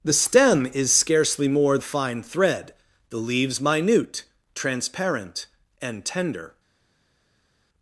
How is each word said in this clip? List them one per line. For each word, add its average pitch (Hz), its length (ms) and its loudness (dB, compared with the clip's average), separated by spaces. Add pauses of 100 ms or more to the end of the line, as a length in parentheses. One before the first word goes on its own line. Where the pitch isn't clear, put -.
The 156 100 2
stem 214 600 4
is 135 180 0
scarcely 151 560 2
more 139 300 4
a 135 60 -2
fine 127 400 -4
thread, 151 500 -2 (380)
the 117 80 -6
leaves 123 420 0
minute, 156 640 2 (300)
transparent, 127 920 -4 (380)
and 117 240 -8
tender. 117 480 -4 (1300)